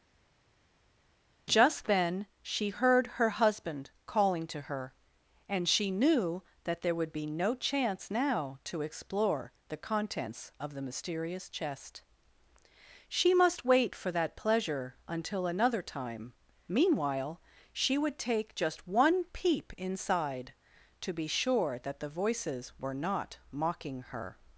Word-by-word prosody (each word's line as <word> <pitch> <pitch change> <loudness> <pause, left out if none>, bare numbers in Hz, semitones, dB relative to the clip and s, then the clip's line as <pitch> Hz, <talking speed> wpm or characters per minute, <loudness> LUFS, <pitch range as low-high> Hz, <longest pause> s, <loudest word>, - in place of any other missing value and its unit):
Just 235 +7 +7
then 190 -1 +2 0.2
she 210 -1 -1
heard 255 +4 +5
her 235 -2 +2
husband 205 - +1 0.2
calling 190 -6 +2
to 155 -3 -7
her, 135 -2 -7 0.5
and 185 -3 -1
she 200 +3 +5
knew 195 - +3 0.2
that 170 0 -2
there 175 -1 +1
would 165 -1 -2
be 150 -1 -4
no 175 +10 0
chance 250 -8 -1
now 215 - -1
to 165 - -5
explore 195 +7 -2 0.2
the 155 - -6
contents 210 - -4
of 145 +1 -7
the 140 - -8
mysterious 165 +6 -5
chest. 145 -4 -7 1.1
She 360 0 +5
must 355 -6 +5
wait 255 -3 +5
for 185 - -4
that 170 -2 -1
pleasure 155 - 0
until 170 +3 -3
another 220 +4 +2
time; 120 -6 -8 0.3
meanwhile 165 - +1 0.3
she 270 +1 +3
would 295 -1 -1
take 220 -2 -1
just 160 0 -3
one 305 - +5
peep 345 -6 0
inside 180 -8 -2 0.5
to 185 - -3
be 160 -2 -4
sure 235 - +2
that 140 +3 -8
the 150 - -5
voices 170 - -3
were 135 0 -4
not 175 +8 -3
mocking 150 -2 -3
her. 125 - -10
180 Hz, 130 wpm, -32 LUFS, 150-225 Hz, 1.1 s, Just